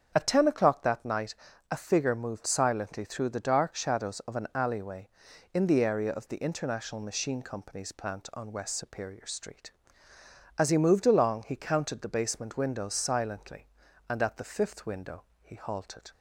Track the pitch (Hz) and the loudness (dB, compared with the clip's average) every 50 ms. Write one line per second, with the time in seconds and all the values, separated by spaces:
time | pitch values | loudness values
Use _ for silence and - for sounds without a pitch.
0 | _ _ _ 151 - - - 277 302 302 285 - 190 147 135 - - 123 117 - | _ _ _ 0 0 4 4 4 4 4 2 6 4 4 4 4 0 0 0 0
1 | _ 120 110 107 110 107 - _ - - - _ _ _ - - - - 196 170 | _ -2 -2 -2 -2 -6 -12 _ -20 -20 -20 _ _ _ -8 -8 0 2 2 4
2 | 139 131 120 117 117 117 113 107 - - - - 135 123 117 107 104 - - - | 4 2 0 0 -2 -6 -6 -6 -4 -2 2 4 4 4 4 0 -4 -6 -6 -10
3 | 104 - - - 131 123 117 120 - 135 131 139 160 165 - - - 147 123 113 | -8 -8 -4 -4 -4 -2 -2 -2 0 2 2 2 2 0 -4 -6 -2 0 0 0
4 | 110 101 101 - - - 117 120 107 - _ 131 127 123 117 107 95 98 95 92 | -2 -4 -6 -8 -10 -6 -6 -6 -6 -4 _ -2 -2 0 -2 -4 -6 -8 -10 -12
5 | 101 _ _ _ - - - - - _ _ 180 196 180 156 127 117 110 107 107 | -14 _ _ _ -20 -20 -20 -20 -20 _ _ 0 4 6 6 6 6 4 2 2
6 | 107 107 - - - _ 117 - - - 165 - - 135 117 113 - - - 110 | 0 0 -2 -4 -6 _ -8 -4 -4 -4 -4 -4 -4 -4 -4 -4 -6 -8 -10 -8
7 | 107 104 - - - 143 131 127 120 - - 101 98 - - 95 95 - - - | -8 -6 -6 -4 -4 -2 -4 -4 -6 -8 -10 -10 -12 -12 -12 -12 -12 -12 -12 -8
8 | - 104 95 98 _ - - 120 113 107 104 101 98 - - - - _ - - | -8 -8 -8 -8 _ -14 -12 -12 -12 -10 -10 -8 -8 -6 -6 -8 -8 _ -10 -10
9 | 98 95 98 110 - - - - - - - _ - - _ _ _ _ _ _ | -10 -10 -12 -14 -12 -12 -12 -10 -12 -14 -16 _ -20 -20 _ _ _ _ _ _
10 | - - - - - - - - - - - - 156 139 165 156 156 165 190 202 | -20 -20 -20 -20 -20 -20 -20 -20 -20 -10 0 0 2 4 6 6 8 6 6 8
11 | - 247 226 165 123 113 110 110 113 - 135 - - - 160 156 151 - 135 110 | 8 6 8 8 6 6 4 -2 -6 -8 -8 -8 -2 0 0 0 0 -2 -6 -8
12 | - 104 - 117 117 113 - - 117 110 - 139 139 135 127 113 101 101 - - | -8 -2 0 0 0 0 -4 -6 -8 -8 -4 -2 -2 -2 -2 -4 -6 -4 -4 -4
13 | - - 127 123 117 110 104 101 - - - 104 - _ _ _ _ - _ - | -2 0 0 0 0 -2 -6 -8 -12 -16 -18 -18 -18 _ _ _ _ -20 _ -20
14 | _ - 120 110 117 107 - - - - - - 208 - - - - 113 101 92 | _ -6 0 0 0 0 0 -6 -12 -8 -2 -2 -2 -2 -2 -10 -8 -8 -8 -8
15 | 92 87 82 87 _ _ _ _ _ - 117 - - - 107 98 92 - - - | -8 -12 -12 -14 _ _ _ _ _ -18 -18 -12 -8 -6 -6 -6 -8 -10 -18 -18
16 | _ - _ _ | _ -20 _ _